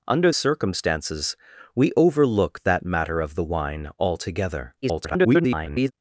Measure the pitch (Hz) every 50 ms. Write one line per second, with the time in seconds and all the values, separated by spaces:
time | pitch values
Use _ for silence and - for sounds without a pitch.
0 | _ - 120 160 175 175 147 - - 135 151 _ - 98 90 - - 85 80 78
1 | - - 78 76 73 - - _ _ - - - - _ _ 123 135 - - -
2 | 160 175 143 147 147 127 110 101 92 78 _ - _ 98 90 - - 87 87 82
3 | 80 78 82 82 80 76 73 90 85 78 85 80 73 71 76 78 76 73 - _
4 | 90 92 85 - - 104 82 101 95 90 82 71 65 - _ _ - 82 85 78
5 | - - - - 92 110 123 175 165 127 120 80 78 71 73 123 131 135 _ _